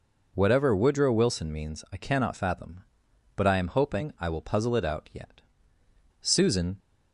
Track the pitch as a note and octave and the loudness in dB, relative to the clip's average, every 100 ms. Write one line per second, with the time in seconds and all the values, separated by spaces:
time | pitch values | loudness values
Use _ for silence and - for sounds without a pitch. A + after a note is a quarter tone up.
0 | _ _ _ F#2 G2 C3 C#3+ F#2+ B2+ C#3+ | _ _ _ 0 4 4 4 4 2 2
1 | C#3 A2 A#2+ - D#2 D#2 D#2 D#2+ - F#2+ | 2 4 2 0 -6 -6 -8 -10 -12 -14
2 | - C3+ A2 - F#2 E2+ D#2+ F2+ - _ | -2 0 0 -2 -4 -4 -10 -18 -20 _
3 | _ _ _ - G2 F#2+ F2+ C3+ C#3+ G2+ | _ _ _ 0 2 2 0 0 0 -2
4 | F#2+ - E2+ D#2+ - G#2+ A#2+ A#2+ E2 D#2 | -6 -6 -6 -6 -2 -2 0 -2 -2 -6
5 | - - - - _ _ _ _ _ _ | -10 -18 -18 -20 _ _ _ _ _ _
6 | _ _ - - F#3+ F#2+ F2 F#2+ _ _ | _ _ -2 2 4 2 -2 -6 _ _
7 | _ | _